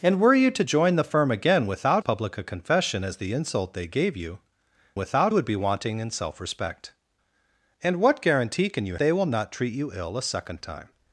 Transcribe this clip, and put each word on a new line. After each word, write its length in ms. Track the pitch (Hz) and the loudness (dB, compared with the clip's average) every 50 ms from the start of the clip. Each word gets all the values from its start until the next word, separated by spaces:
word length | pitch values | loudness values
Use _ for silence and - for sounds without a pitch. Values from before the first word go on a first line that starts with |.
And 180 | - 180 196 185 | 4 4 4 6
were 140 | 208 240 269 | 6 6 6
you 160 | 262 262 262 | 6 4 4
to 120 | 254 - | 4 2
join 340 | 185 127 - 151 165 180 180 | 0 2 4 4 4 4 4
the 80 | 160 147 | 2 0
firm 280 | - - 151 147 135 | 2 2 2 2 2
again 360 | 113 104 - 160 190 175 117 | 0 2 4 4 4 4 2
without 380 | 98 95 - - 131 165 214 | 0 -4 0 2 2 2 2
public 380 | - - 110 101 110 98 - | 2 0 -2 -2 -2 -6 -6
a 60 | - | -8
confession 600 | 92 - 90 87 - - 151 180 165 - - 98 | -10 -8 -10 -10 -2 0 0 0 0 0 -4 -4
as 140 | 92 95 92 | -4 -4 -6
the 160 | - 98 92 | -6 -6 -4
insult 400 | 110 143 160 - - 110 95 92 | -4 -4 -4 -2 -2 -2 -4 -2
they 140 | - 95 87 | -6 -8 -8
gave 300 | 82 - 131 170 202 143 | -4 -2 -2 -2 -2 -4
you, 220 | 92 82 82 87 - _ _ _ _ _ _ _ _ _ _ _ | -6 -8 -8 -10 -14 _ _ _ _ _ _ _ _ _ _ _
without 380 | 98 95 - - 135 175 220 220 | -8 -6 -2 2 2 2 4 2
would 120 | 190 127 | 0 0
be 100 | 117 107 | 0 -2
wanting 440 | 98 98 98 101 98 - 117 107 110 | 0 0 0 -2 -2 -4 -6 -6 -4
in 100 | 113 113 | -6 -8
self 300 | - - - 80 - - | -6 -6 -8 -8 -8 -10
respect. 540 | 90 87 - - 104 85 85 _ - - _ _ _ _ _ _ _ _ _ _ _ _ _ _ _ _ _ _ | -10 -10 -8 -6 -6 -8 -8 _ -18 -20 _ _ _ _ _ _ _ _ _ _ _ _ _ _ _ _ _ _
And 180 | - 175 185 175 | -2 -2 0 4
what 220 | 202 262 294 - | 4 2 2 4
guarantee 480 | - 170 147 135 120 107 - - 185 202 | 2 2 4 4 2 0 0 -2 -2 0
can 160 | - - 104 | -2 -4 -4
you 100 | 95 90 | -4 -2
they 140 | - 143 151 | 0 2 2
will 140 | 170 190 196 | 2 2 0
not 260 | 160 120 107 107 - | 0 0 -2 -4 -4
treat 220 | - - 127 123 110 | -4 -4 -4 -4 -2
you 180 | 135 147 135 | -4 -6 -6
ill 260 | - 95 87 82 98 | -6 -6 -6 -6 -6
a 40 | 123 | -6
second 400 | - - - 92 - - 87 80 | -6 -4 -6 -6 -6 -8 -12 -12
time? 280 | - - 78 69 69 _ _ _ _ _ | -10 -12 -12 -14 -14 _ _ _ _ _